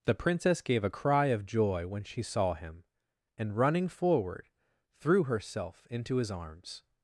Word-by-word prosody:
The -, -, +3 dB
princess 175 Hz, 0 st, +2 dB
gave 120 Hz, -4 st, +1 dB
a 100 Hz, -, +1 dB
cry 145 Hz, +8 st, +3 dB
of 115 Hz, -6 st, +1 dB
joy 95 Hz, -4 st, 0 dB
when 100 Hz, +2 st, -7 dB
she 120 Hz, -, -7 dB
saw 95 Hz, -3 st, 0 dB
him 80 Hz, +1 st, -14 dB, 0.5 s
and, 110 Hz, -1 st, -5 dB
running 160 Hz, +8 st, +4 dB
forward, 165 Hz, -, 0 dB, 0.4 s
threw 180 Hz, +5 st, +3 dB
herself 115 Hz, -, -5 dB
into 120 Hz, +2 st, -4 dB
his 120 Hz, -5 st, 0 dB
arms. 85 Hz, -2 st, -11 dB
115 Hz, 160 wpm, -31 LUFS, 95-145 Hz, 0.5 s, running